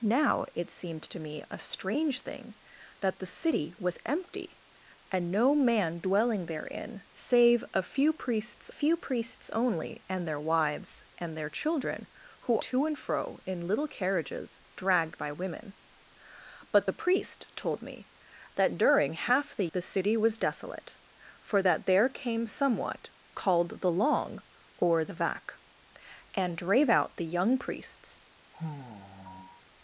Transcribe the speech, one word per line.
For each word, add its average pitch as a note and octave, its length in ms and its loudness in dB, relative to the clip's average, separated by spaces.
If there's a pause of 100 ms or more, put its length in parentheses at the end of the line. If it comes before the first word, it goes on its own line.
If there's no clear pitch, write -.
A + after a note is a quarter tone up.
Now A3 440 2 (100)
it E3+ 160 -4
seemed E3 320 -6
to - 160 -8
me D3+ 320 -6
a - 80 -8
strange C4+ 600 -2
thing - 340 -10 (460)
that F#3+ 180 0
the F#3 80 -4
city F3+ 500 0
was F3 280 0
empty, - 560 -4 (500)
and F3+ 180 0
no A3+ 240 4
man A3+ 460 2
dwelling G3 480 2
therein, - 560 -6 (100)
save A#3+ 500 4 (100)
a F#3+ 100 2
few D4 280 2
priests - 600 -4
few D#4 260 2
priests - 580 -4
only, A3+ 560 -2
and F#3 180 -2
their D3+ 140 -2
wives, D3+ 640 0 (140)
and D#3+ 180 -4
their D#3 140 -4
children, C#4+ 560 -2 (360)
who A#3 160 2
to C4 260 0
and D#4 120 -2
fro - 480 -2
in F3 220 -4
little B3 200 0
carriages - 720 -4 (140)
dragged F3 420 0
by F3+ 140 -6
women, F3 440 -8 (960)
but G3+ 160 6
the F#3 80 0
priest - 640 0
told - 260 -2
me - 260 -12 (460)
that F3+ 220 2
during F#3+ 360 4
half B3+ 420 0
the F#3+ 160 0
the F3+ 100 -2
city G3+ 340 2
was A3 220 2
desolate, - 580 -4 (460)
for G3 200 2
that F3+ 240 2
there G3 220 6
came A3+ 380 -2
somewhat - 640 0 (240)
called E3+ 480 2
'The F3+ 100 4
Long,' F#3+ 500 0 (360)
or E3 260 4
'The D#3+ 100 -6
Vac,' - 460 -4 (720)
and F3 220 0
drave G#3+ 340 4
out D#3+ 280 4
the E3 80 -2
young F#3 320 2
priests. - 640 -4 (1600)